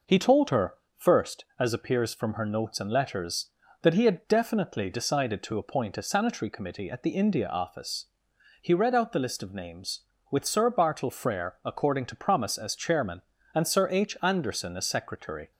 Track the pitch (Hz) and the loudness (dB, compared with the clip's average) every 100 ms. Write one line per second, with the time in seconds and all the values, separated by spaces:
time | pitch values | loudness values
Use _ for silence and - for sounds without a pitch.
0 | - 190 - 277 285 120 90 - _ _ | 4 4 6 6 6 2 0 -4 _ _
1 | - 139 - - - - 123 113 - 123 | 4 4 4 -10 -18 -2 -2 -2 0 0
2 | 117 - 110 107 107 110 110 - 101 123 | 0 -2 -4 -2 -2 -2 -4 -6 -2 -2
3 | 135 101 85 - - _ _ _ 170 170 | 0 -4 -4 -6 -8 _ _ _ 4 6
4 | 233 175 _ 220 226 220 165 - 98 117 | 4 2 _ 0 2 -2 -2 -4 -4 -4
5 | - 147 127 101 - 107 - 139 107 104 | -2 -2 0 -4 -4 -6 -2 -4 -4 -6
6 | - 202 233 - 110 - 90 - 90 - | -2 0 0 -2 -8 -6 -10 -8 -8 -4
7 | - 190 214 165 87 87 90 - - - | -2 0 2 2 0 -2 -4 -8 -10 -10
8 | - _ _ _ _ _ - 175 233 247 | -12 _ _ _ _ _ 0 4 4 2
9 | 226 160 127 - 98 95 87 85 95 - | 2 -2 -2 -4 -8 -8 -10 -12 -10 -10
10 | _ _ _ 139 - 208 233 208 160 151 | _ _ _ -2 0 2 2 4 2 2
11 | 127 - 131 95 87 - 113 - 147 135 | -6 -2 -2 -2 -4 -6 -10 0 0 0
12 | 127 - - 185 117 - 107 - - 165 | -4 -4 2 2 0 -4 -6 -6 0 0
13 | 107 87 _ _ _ 160 160 202 190 185 | 0 -6 _ _ _ -2 2 2 2 0
14 | 208 - 180 190 117 - 90 87 - 120 | 0 0 0 0 -2 -4 -8 -6 -4 -4
15 | - 101 - 80 78 | -6 -12 -8 -10 -10